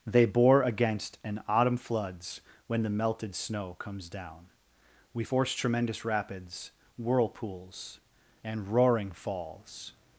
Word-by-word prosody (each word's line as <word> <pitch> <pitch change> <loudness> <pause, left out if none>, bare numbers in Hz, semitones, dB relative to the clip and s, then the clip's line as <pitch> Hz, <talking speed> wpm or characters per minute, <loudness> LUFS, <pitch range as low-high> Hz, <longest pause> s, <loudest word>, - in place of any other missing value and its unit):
They 120 +1 +7
bore 125 +5 +7
against 110 -3 0
an 105 0 -6
autumn 120 +3 +4
floods 100 -8 -5 0.3
when 115 -1 0
the 110 - -1
melted 110 -1 -2
snow 100 -4 -4
comes 100 -4 -9
down; 90 -2 -12 0.7
we 115 - -3
force 130 +2 +1
tremendous 120 -2 -1
rapids, 95 -5 -4 0.3
whirlpools, 110 -6 -2 0.4
and 110 -2 -6
roaring 115 -2 +4
falls. 85 - -9
110 Hz, 120 wpm, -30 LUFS, 100-120 Hz, 0.7 s, They